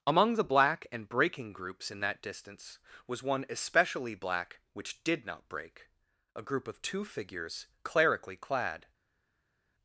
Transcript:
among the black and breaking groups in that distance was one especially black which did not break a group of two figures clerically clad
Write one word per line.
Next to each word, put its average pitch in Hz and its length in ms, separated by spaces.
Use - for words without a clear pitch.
among 190 260
the 214 100
black 139 480
and 110 160
breaking 123 460
groups 92 380
in 101 80
that 101 240
distance - 560
was 123 160
one 131 280
especially 131 680
black 90 440
which - 300
did 156 220
not 87 220
break - 420
a 113 60
group 123 280
of - 120
two 196 220
figures 92 640
clerically 139 540
clad 107 500